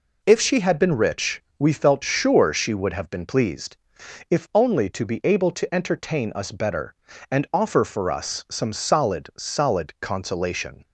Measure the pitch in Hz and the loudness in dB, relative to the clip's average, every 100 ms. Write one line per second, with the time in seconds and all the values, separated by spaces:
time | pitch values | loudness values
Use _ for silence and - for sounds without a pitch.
0 | _ _ - 233 - 262 185 156 185 127 | _ _ 4 4 6 2 2 2 2 4
1 | 95 - - - _ _ 151 143 147 143 | 2 0 -6 -6 _ _ 0 4 2 2
2 | - - 262 233 87 73 - 104 95 85 | -2 -2 4 6 4 2 -2 -2 -2 -4
3 | 82 92 85 131 110 69 - - _ _ | -6 -8 -2 0 0 -4 -14 -18 _ _
4 | - - - 165 - 208 254 175 98 - | -20 -20 -2 -2 2 2 2 2 0 -2
5 | 110 113 - 196 180 - - 180 175 170 | -4 -2 0 2 2 -2 -4 -4 -4 -6
6 | - 156 110 98 98 98 107 85 60 _ | -4 -4 -4 -6 -10 -4 -4 -4 -8 _
7 | _ - - 135 - 175 214 - 113 107 | _ -20 -4 -4 0 -2 2 2 2 -2
8 | 90 69 - - - - 113 104 - 160 | -2 -2 -6 -10 -10 -6 -6 -6 0 2
9 | 120 82 - - - - 143 95 78 - | 2 -2 -8 -14 -8 -2 0 0 -4 -10
10 | - 95 92 90 90 87 - 65 _ | -6 -6 -6 -4 -4 -4 -8 -14 _